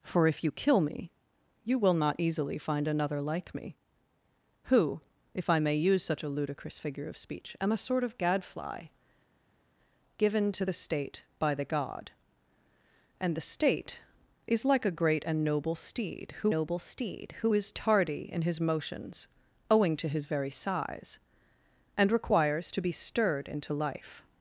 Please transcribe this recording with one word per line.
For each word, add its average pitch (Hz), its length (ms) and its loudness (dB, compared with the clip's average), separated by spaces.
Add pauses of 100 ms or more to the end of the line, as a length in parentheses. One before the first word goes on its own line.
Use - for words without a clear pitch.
For 165 240 2
if 156 160 0
you 156 80 0
kill 262 300 4
me 156 300 -4 (520)
you 247 140 2
will 202 160 6
not 151 260 2
easily 160 380 0
find 147 300 -2
another 147 340 0
like 156 320 -4
me, - 220 -10 (880)
who, 190 360 4 (360)
if 180 120 -4
I 165 120 4
may 151 160 2
use 185 280 2
such - 200 -2
a 151 60 -4
ludicrous 143 500 -6
figure 143 280 -6
of 170 120 -10
speech, - 420 -10
am 196 100 0
a 220 60 2
sort 254 260 0
of 233 140 -6
gadfly, 175 680 -2 (1300)
given 208 360 2
to 196 120 -2
the 185 100 0
State - 520 -4 (160)
by 147 160 2
the 143 80 -2
God; 139 480 -4 (1080)
and 175 140 0
the 151 60 -2
State - 600 0 (460)
is 226 180 0
like 262 220 2
a 185 60 2
great 160 340 2
and 156 180 0
noble 151 300 0
steed - 680 -6
who 208 120 2
noble 160 280 0
steed - 640 -8
who 220 120 2
is 208 180 2
tardy 180 640 2
in 170 100 -2
his 160 200 0
motions - 680 -4 (420)
owing 185 280 6
to 165 100 -2
his 143 160 0
very 139 260 -2
size, - 680 -6 (800)
and 202 120 6
requires 170 600 2
to - 80 -2
be 175 120 -2
stirred 160 540 0
into - 280 -6
life. - 500 -6 (180)